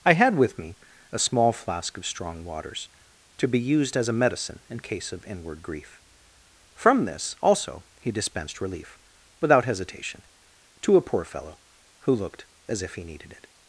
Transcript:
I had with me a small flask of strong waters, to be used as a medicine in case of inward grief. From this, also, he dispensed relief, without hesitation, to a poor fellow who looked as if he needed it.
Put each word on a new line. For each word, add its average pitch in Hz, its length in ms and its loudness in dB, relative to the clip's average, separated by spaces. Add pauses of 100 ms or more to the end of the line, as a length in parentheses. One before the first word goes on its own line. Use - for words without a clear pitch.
I 175 100 6
had 220 220 6
with 131 220 4
me 85 200 -12 (340)
a 110 80 -6
small 117 320 4
flask - 440 -6
of 90 120 -10
strong 82 360 -10
waters, 80 460 -10 (480)
to 139 100 0
be 123 120 2
used 135 360 2
as 120 140 0
a 117 40 0
medicine 117 540 0
in 120 120 -10
case - 320 -8
of 87 140 -12
inward 82 360 -10
grief. 78 400 -12 (720)
From 233 320 4
this, - 360 -8
also, - 420 2 (160)
he 123 120 -4
dispensed 98 500 -6
relief, 92 380 -8 (420)
without 143 240 6
hesitation, - 560 -8 (600)
to 202 140 6
a 175 60 8
poor 85 240 -2
fellow 76 320 -12 (420)
who 135 140 2
looked 98 320 -4 (200)
as 104 160 -4
if 87 140 -10
he 87 80 -12
needed 80 280 -16
it. - 180 -20 (180)